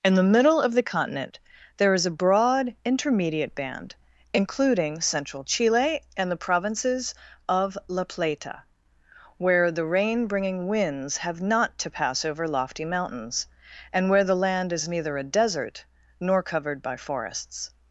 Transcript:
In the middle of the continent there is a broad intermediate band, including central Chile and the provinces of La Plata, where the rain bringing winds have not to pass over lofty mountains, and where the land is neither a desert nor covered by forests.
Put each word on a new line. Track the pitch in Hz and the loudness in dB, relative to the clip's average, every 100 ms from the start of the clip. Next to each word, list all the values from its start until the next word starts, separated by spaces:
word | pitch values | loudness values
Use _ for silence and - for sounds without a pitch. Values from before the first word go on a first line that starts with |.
In | 190 | 6
the | 185 185 | 4 6
middle | 226 285 320 | 6 6 4
of | 247 | 2
the | 233 | 0
continent | 240 170 135 143 131 - _ - - - | 0 -2 -2 -4 -8 -12 _ -20 -20 0
there | 202 | 2
is | 185 180 | 4 0
a | 156 | 2
broad | 180 202 240 262 247 - | 4 6 4 2 0 -4
intermediate | 240 262 294 220 170 156 135 - | -2 0 2 2 2 -2 -4 -4
band, | 135 - 85 - _ _ _ | -8 -8 -14 -18 _ _ _
including | - 196 - 269 214 151 156 | 0 0 2 2 4 0 -2
central | - 151 139 139 | -2 -2 -4 -10
Chile | 135 - 226 233 285 320 _ | -6 0 2 4 2 -2 _
and | - 185 | -4 -2
the | 170 | -2
provinces | - 175 202 220 254 254 247 - - - - | 0 0 0 -2 -2 -2 -6 -12 -20 -14 -2
of | 185 196 190 - | 0 0 -4 -6
La | 185 | -4
Plata, | 180 - 165 147 - - _ _ _ _ _ - - _ | -4 -2 -2 -2 -10 -14 _ _ _ _ _ -20 -20 _
where | 180 180 175 | 2 4 4
the | 165 | 0
rain | 160 185 214 233 226 | 0 0 2 0 0
bringing | 202 190 185 180 | -2 -2 -4 -2
winds | 214 180 139 135 - | 0 0 -2 -6 -6
have | 175 165 | -6 -4
not | 196 226 - - | 0 0 0 -4
to | 165 | -10
pass | - 139 131 | -2 -2 0
over | 160 151 165 | -4 -4 -2
lofty | 139 131 - | -2 -2 -6
mountains, | 160 180 180 120 113 - - _ - - - | -4 -4 -4 -8 -8 -8 -8 _ -20 -20 -6
and | 185 190 | 0 4
where | 196 | 4
the | 190 185 | 4 2
land | 190 185 185 | 2 0 -2
is | 170 156 | -4 -2
neither | 170 151 143 | -4 -4 -6
a | 139 | -2
desert | 202 226 170 113 - - _ _ _ | 2 2 0 -6 -10 -20 _ _ _
nor | 180 190 | 0 0
covered | - 165 147 139 | 0 -4 -4 -6
by | 131 | -6
forests. | 123 - 135 107 - - - - _ _ | -8 -6 -4 -4 -8 -10 -12 -14 _ _